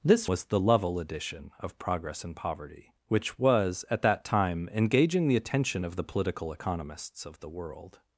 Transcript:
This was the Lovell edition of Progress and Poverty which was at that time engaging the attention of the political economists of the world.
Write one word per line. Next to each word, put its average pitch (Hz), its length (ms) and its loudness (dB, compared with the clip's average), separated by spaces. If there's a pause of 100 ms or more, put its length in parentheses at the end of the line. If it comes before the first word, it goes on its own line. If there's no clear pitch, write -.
This 220 220 6
was 92 180 0
the 104 160 0
Lovell 95 400 4
edition 76 500 -8 (100)
of 90 200 -8
Progress 82 440 -4
and 85 120 -10
Poverty 76 580 -10 (140)
which - 320 0
was 107 500 4
at 110 140 0
that 104 200 4
time 87 480 0
engaging 143 540 2
the 131 100 4
attention 113 480 -2
of 87 140 -6
the 92 80 -4
political 92 480 -2
economists 78 720 -8
of 78 160 -14
the 76 80 -12
world. 80 520 -12 (160)